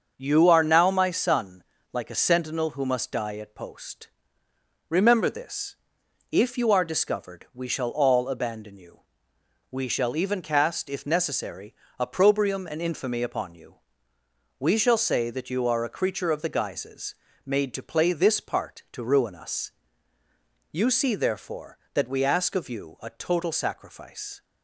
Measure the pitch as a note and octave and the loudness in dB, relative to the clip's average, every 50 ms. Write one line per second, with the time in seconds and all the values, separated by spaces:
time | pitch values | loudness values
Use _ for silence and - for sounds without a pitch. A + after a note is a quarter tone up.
0 | _ _ _ _ C3 C#3 D3 D#3 E3+ F3+ E3+ E3 D#3 D#3 D#3+ E3 F3 F#3+ G3 F#3+ | _ _ _ _ -2 4 6 6 8 8 8 6 6 6 6 6 6 6 4 2
1 | F#3 F#3 F3 - - F3+ D#3 C3 G#2 F#2+ F#2 F2+ _ _ _ _ _ _ - B2 | 0 0 0 -4 0 2 2 2 0 -4 -14 -20 _ _ _ _ _ _ -6 -6
2 | A2+ - A2+ - - - E3+ F3 D#3+ D#3 D#3 E3 D#3+ D#3 C3 C3+ C3+ C3 B2+ B2 | -6 -4 -4 -4 2 2 2 2 2 -2 -2 -2 -2 -2 -2 -4 -2 -2 -2 -2
3 | - - - A#2+ G#2+ G#2+ G#2+ G#2+ G#2+ _ _ - A#2 F#2 - - - - - _ | -4 -4 -4 -4 -4 -4 -6 -8 -10 _ _ -10 -10 -10 -10 -14 -16 -16 -16 _
4 | - _ _ _ _ _ _ _ _ _ _ _ _ _ _ _ _ _ D#3+ F3+ | -20 _ _ _ _ _ _ _ _ _ _ _ _ _ _ _ _ _ 2 4
5 | G#3 A#3 A#3+ A3+ F#3+ D3 - G#2 E2 - - - - - - _ _ _ _ _ | 6 6 6 6 2 0 -2 -4 -10 -10 -10 -10 -10 -12 -14 _ _ _ _ _
6 | _ _ _ _ _ _ - F3 A#3+ B3 - A#3+ A#3+ A3+ G#3 F#3 F3 D#3 D#3+ - | _ _ _ _ _ _ 2 2 2 2 0 -2 2 4 4 2 2 0 -4 -4
7 | - - B2 G2 - - F2+ F2 - _ _ B2 B2+ B2 - - B2+ A#2+ A2+ C#3+ | -2 -2 -4 -6 -4 -12 -16 -16 -18 _ _ -10 -6 -6 -4 -4 -4 -4 0 2
8 | C#3+ C3+ B2+ B2 B2 B2+ C3+ A2+ C3 A#2 A2+ A2 G#2 G#2 G2 G2 F2+ E2+ E2 _ | 4 6 4 4 2 0 -4 -4 -4 -4 -4 -8 -12 -14 -16 -18 -20 -20 -20 _
9 | _ _ _ _ _ _ _ _ _ _ _ _ _ _ - C3 C3 A#2+ - - | _ _ _ _ _ _ _ _ _ _ _ _ _ _ -6 -4 -4 -4 -2 -2
10 | B2+ A#2+ C3+ D#3 F#3 F#3 G3+ F#3 - - D3+ C#3+ D3 E3 E3 - - - C#3+ C3 | -2 0 0 -2 -2 -2 -2 -6 -4 0 2 2 2 2 -2 -6 -8 -6 -8 -6
11 | - C#3+ D#3 F3+ D#3+ - C3 - A#2 G2+ F2 F#2 G2+ A2 _ _ _ _ _ - | -2 0 0 0 0 -2 -4 -6 -6 -8 -8 -10 -14 -16 _ _ _ _ _ -6
12 | B2 - - - F#3+ G#3 G#3 G#3 G#3 G3+ G3 G3 F#3 - D3+ D#3 E3+ E3+ D#3+ - | -6 -4 2 6 6 6 6 4 0 0 -2 -4 -6 -8 -6 -4 -2 -2 -2 -2
13 | - B2+ A#2+ A#2+ A#2+ A#2 - A#2+ G2 F2 E2+ E2+ D#2+ E2 - _ _ _ _ _ | -4 -4 -2 -2 -4 -2 -4 -6 -6 -6 -10 -18 -20 -20 -20 _ _ _ _ _
14 | _ _ _ _ _ _ _ _ _ _ _ _ B2+ D#3 G#3 A3 - B3 A#3 G#3 | _ _ _ _ _ _ _ _ _ _ _ _ 0 0 2 2 4 2 2 2
15 | - - D3 B2 A#2 A#2+ A2+ C3 B2+ - B2+ B2+ B2 A#2+ A#2+ A#2 A#2 A#2 - - | 2 0 0 0 0 -2 -4 -6 -6 -4 -2 0 0 2 0 0 -2 -4 -4 -2
16 | F#3 F#3+ F#3 - F#3 E3+ D#3 D3+ D3+ D#3 C3 B2+ G#2+ G2+ F#2+ - - F#2 - - | -2 -2 -2 -2 -2 -2 -2 0 -2 -2 0 -2 -2 -2 -6 -10 -12 -14 -14 -12
17 | - - - _ _ _ _ _ _ C3 C#3 C#3+ C#3+ B2+ - - A#2 - - D#3+ | -12 -14 -14 _ _ _ _ _ _ -2 0 0 0 0 -4 -10 -12 -2 0 2
18 | E3+ F3 F3 C#3 E3+ G#3+ G#3+ - _ - - A#2+ F2 - _ - _ _ - - | 2 2 2 4 2 2 2 0 _ -2 -2 -2 -2 -4 _ -20 _ _ -10 -8
19 | A#2 A#2 C#3 C#3 A#2+ G#2 F2+ E2 D2 - - - - - _ _ _ _ _ _ | 0 2 4 4 4 2 -6 -12 -12 -10 -8 -8 -8 -10 _ _ _ _ _ _
20 | _ _ _ _ _ _ _ _ _ _ _ _ _ _ - D#3 G#3 B3+ A#3 - | _ _ _ _ _ _ _ _ _ _ _ _ _ _ -2 0 0 0 0 0
21 | - C4 A3 D3+ C3+ A#2+ G#2+ - - - G#2 F2 D2+ - - _ _ _ _ D3+ | 0 -2 0 2 0 0 0 -2 -6 -10 -10 -10 -10 -14 -20 _ _ _ _ -2
22 | C3 A#2+ C3 C3+ C3 C3+ D3+ F3+ F3+ - - F#3 D3+ - A#2+ G#2 F2 D#2 - _ | -2 0 0 0 2 2 2 2 0 -2 -2 -4 -4 -4 -8 -8 -8 -12 -14 _
23 | - A#2 _ _ - - F3 E3+ E3+ E3+ D3+ - - A2+ G2 _ - - - - | -12 -12 _ _ -2 -2 -2 0 0 -4 -4 -2 -2 -4 -4 _ -16 -20 -16 -16
24 | D2 B1+ - - - - - - _ _ _ _ | -18 -16 -14 -14 -14 -14 -14 -18 _ _ _ _